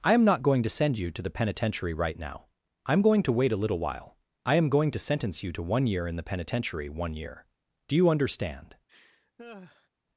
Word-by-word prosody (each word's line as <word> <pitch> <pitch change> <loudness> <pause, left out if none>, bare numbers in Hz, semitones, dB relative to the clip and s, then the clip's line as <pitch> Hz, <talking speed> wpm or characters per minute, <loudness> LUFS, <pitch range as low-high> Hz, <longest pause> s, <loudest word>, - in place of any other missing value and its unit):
I 215 - +6
am 235 - +6
not 195 -10 +5
going 135 -3 +3
to 110 - -1
send 150 -2 +2
you 85 -4 -5
to - - -9
the - - -5
penitentiary 105 -5 -3
right 80 0 -3
now. 75 -5 -11 0.4
I'm 200 - +4
going 215 -1 +5
to 130 -6 +1
wait 130 +1 +2
a 110 - 0
little 105 -4 -2
while. 85 - -7 0.3
I 140 +5 +4
am 165 -4 +3
going 145 +1 +3
to 115 - -5
sentence 110 - -1
you 90 - -5
to 85 - -8
one 120 +9 0
year 90 -5 -2
in 85 - -6
the 85 - -7
penitentiary, 85 -2 -5
one 80 +2 -6
year. 80 +1 -12 0.4
Do 145 - 0
you 180 +1 +6
understand?" 150 -5 -1
115 Hz, 210 wpm, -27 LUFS, -, 0.4 s, I